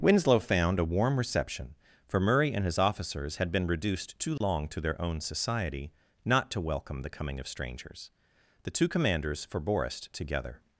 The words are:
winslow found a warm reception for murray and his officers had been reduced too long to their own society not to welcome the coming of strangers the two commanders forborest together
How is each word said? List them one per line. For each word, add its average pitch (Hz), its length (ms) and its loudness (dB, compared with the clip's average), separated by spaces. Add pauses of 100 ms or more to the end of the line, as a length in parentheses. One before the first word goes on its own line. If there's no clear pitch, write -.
winslow 151 380 6
found 90 400 4
a 85 60 4
warm 110 340 2
reception 69 560 -2 (320)
for 98 120 2
murray 131 340 4
and 98 120 0
his 85 140 0
officers 85 560 0
had 87 180 -2
been 90 160 2
reduced 87 500 -2
too 160 160 -4
long 90 360 -2
to - 100 -8
their 78 220 -2
own 82 180 -2
society 76 720 -4 (320)
not 123 280 0
to 98 100 -4
welcome 73 400 -4
the 65 80 -8
coming 69 320 -6
of 65 80 -10
strangers - 640 -12 (500)
the - 80 -6
two - 160 0
commanders 85 580 0
forborest 87 680 -4
together 64 480 -6 (200)